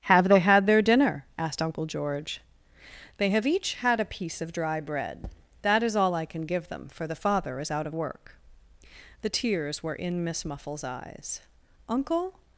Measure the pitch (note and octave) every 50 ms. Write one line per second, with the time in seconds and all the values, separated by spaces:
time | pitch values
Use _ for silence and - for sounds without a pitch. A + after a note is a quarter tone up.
0 | - - F#3+ F3+ F3+ F#3 G3 F#3+ E3+ G3+ G3 G3+ G3 G3+ G#3+ A3 G#3+ A3 A#3 C4
1 | C#4+ A3 D3 C#3+ - - _ - E3 D#3 - - D#3+ D#3+ D#3 - D#3+ D#3 - D3+
2 | D3 D3 C#3+ C#3+ D3+ - - - - _ _ _ _ _ _ - - - - -
3 | - - - - G3+ G3 G3 A3 G#3 C#4 E4 G4 - - - - B3+ B3 A#3 A3+
4 | G#3 - - - F#3 E3 - - E3 E3 E3+ E3+ D#3+ D#3 D#3 D#3 D3+ D3+ D3+ C#3+
5 | A#2 D#2+ - - - - - - - _ - - - G3+ G#3 A3+ A#3 A#3 G#3 G#3+
6 | F#3+ F#3 F3 E3 D#3+ - - E3 D#3+ D3+ F3 F3 D#3+ - - C#2+ - C#3+ - -
7 | E3 D#3 D#3+ - - G3+ G3+ G3 - - B2+ C3 D3+ - D3+ D3+ D#3 D#3 D#3 D#3+
8 | D#3+ C3+ - - _ - - - - - - - - - - - - - - -
9 | - - - - - A3 - - - A#3 G3+ E3+ D3 C#3+ D3+ - - D#3+ D3+ -
10 | - F3+ F3 F3 E3+ E3 E3 - - D#3+ C#3+ C#3 - C#3+ D3 D3+ - B2+ B2+ B2
11 | - - - - - - - - - _ _ _ _ _ _ _ - - A3 C4+
12 | C4+ - E4 E4+ F4+ F#4+ - - _ _ _